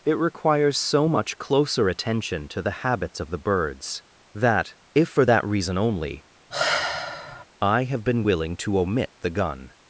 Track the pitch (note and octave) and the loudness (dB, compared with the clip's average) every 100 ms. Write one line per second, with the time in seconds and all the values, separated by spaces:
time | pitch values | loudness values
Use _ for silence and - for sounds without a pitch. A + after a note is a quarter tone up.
0 | - C#3 E3 - D#3+ D3+ D3 C3+ - D3 | 0 0 0 0 0 4 2 0 0 2
1 | D#3 D3 G#2+ - - C3+ D3 - G2 F2 | 4 2 -2 -8 0 2 2 2 2 0
2 | A#2 A2+ - E2+ D2+ - F#2+ F#2 B2+ A#2 | -2 -2 -2 -8 -6 -6 -6 -4 -2 -2
3 | F2 - D2+ E2 G#2 F#2+ D#2 C2+ - - | -4 -6 -6 -4 0 0 0 -6 -12 -12
4 | _ _ _ G#2 A#2+ G2+ - - _ C#3+ | _ _ _ 0 2 2 -2 -10 _ 2
5 | E3+ - B2 A2 G#2 G#2 F2+ F2+ A#2 F#2+ | 2 4 6 4 4 -2 0 0 0 0
6 | D2+ - _ _ _ - - - - - | -4 -8 _ _ _ -4 -2 0 -4 -6
7 | - - - - - _ G2+ A2+ B2+ C3 | -10 -14 -16 -20 -20 _ 0 2 0 -2
8 | A2 A#2+ G#2 F2 E2 F2 - F#2+ F2+ A#2+ | 0 2 2 2 -2 -4 -2 0 0 -2
9 | G2 _ F2+ E2+ F2+ C2+ C2 _ | -4 _ -6 -2 -2 -4 -14 _